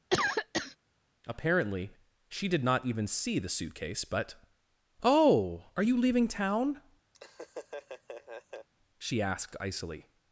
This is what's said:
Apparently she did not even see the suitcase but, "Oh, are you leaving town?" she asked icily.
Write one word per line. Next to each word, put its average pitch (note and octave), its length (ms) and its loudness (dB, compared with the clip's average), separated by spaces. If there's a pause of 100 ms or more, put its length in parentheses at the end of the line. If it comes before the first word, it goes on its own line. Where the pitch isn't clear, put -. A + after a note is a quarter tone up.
(1300)
Apparently A#2 640 0 (400)
she - 180 -4
did E3+ 140 2
not B2+ 220 2
even A2 220 0
see G#3 320 -2
the F#2 100 -4
suitcase - 560 -4
but, - 300 -4 (680)
"Oh, E3+ 640 4 (100)
are F#3 60 0
you A#3+ 160 4
leaving A#3+ 320 4
town?" A3 520 -2 (2250)
she A2+ 240 -2
asked F#2+ 380 -4
icily. F2+ 460 -8 (260)